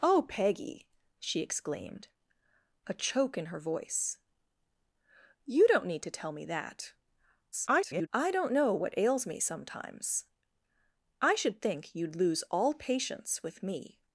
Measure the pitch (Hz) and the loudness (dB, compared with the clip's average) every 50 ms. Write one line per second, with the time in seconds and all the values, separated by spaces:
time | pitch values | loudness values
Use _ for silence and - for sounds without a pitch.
0 | - 339 392 339 - - - 226 196 208 202 - - - - - - _ _ _ | 6 6 6 6 4 2 -2 2 2 2 2 0 -6 -10 -10 -12 -18 _ _ _
1 | _ _ _ _ - - - 160 156 - - - _ 151 151 - 92 - - - | _ _ _ _ -8 -4 -2 -2 -2 -2 -6 -4 _ -4 -6 -6 -8 -12 -14 -14
2 | - _ _ _ _ _ _ _ _ _ _ _ _ _ _ _ _ - 185 - | -16 _ _ _ _ _ _ _ _ _ _ _ _ _ _ _ _ -8 -6 -4
3 | - - - 254 277 262 - - 160 165 170 151 151 165 160 - - - - - | -4 -2 2 0 0 0 -2 -6 -6 -6 -10 -6 -4 -2 -2 -2 -4 -4 -4 -2
4 | - - - _ _ _ _ _ _ _ _ _ _ _ _ _ _ _ _ _ | -2 -2 -4 _ _ _ _ _ _ _ _ _ _ _ _ _ _ _ _ _
5 | _ _ - - - _ _ _ _ - 233 302 427 466 427 - - 180 165 151 | _ _ -20 -20 -20 _ _ _ _ 0 6 8 8 8 8 6 4 0 -4 -4
6 | - 170 - - - 160 151 151 156 156 165 156 - - - - - - _ _ | -4 -8 -10 -6 -8 -8 -6 -8 -6 -4 -4 -4 -4 -6 -12 -12 -14 -16 _ _
7 | _ _ _ _ _ _ _ _ _ _ - - - - 262 349 392 - - 165 | _ _ _ _ _ _ _ _ _ _ -8 -6 0 2 4 2 2 2 -2 -4
8 | 320 - - 233 302 370 359 381 359 - 247 285 294 247 190 156 175 - - - | -2 0 0 0 0 2 0 0 0 2 4 4 4 4 4 2 0 -2 0 2
9 | 196 240 262 254 - 185 156 - - - 165 - - - - - - - - - | 2 4 2 2 -2 -4 -4 -4 -4 -4 -4 -6 -10 -12 -12 -10 -10 -12 -12 -8
10 | - - - - - _ _ _ _ _ _ _ _ _ _ _ _ _ _ _ | -6 -4 -4 -4 -6 _ _ _ _ _ _ _ _ _ _ _ _ _ _ _
11 | _ _ _ _ 240 311 427 427 - 262 202 - - 220 175 143 - - _ 160 | _ _ _ _ 2 2 2 4 0 -2 -2 0 -2 -2 -2 -2 -8 -10 _ -6
12 | 170 160 156 165 185 175 160 160 - _ - 175 220 285 302 302 - - 254 262 | -6 -6 0 2 2 2 2 0 -4 _ -2 0 0 0 -2 -2 -4 -2 -2 -2
13 | - - - - - - - - - 165 - - - 185 190 139 - - - _ | -2 -6 -8 -10 -8 -8 -8 -6 -6 -10 -10 -8 -8 -6 -6 -8 -10 -12 -20 _
14 | _ _ | _ _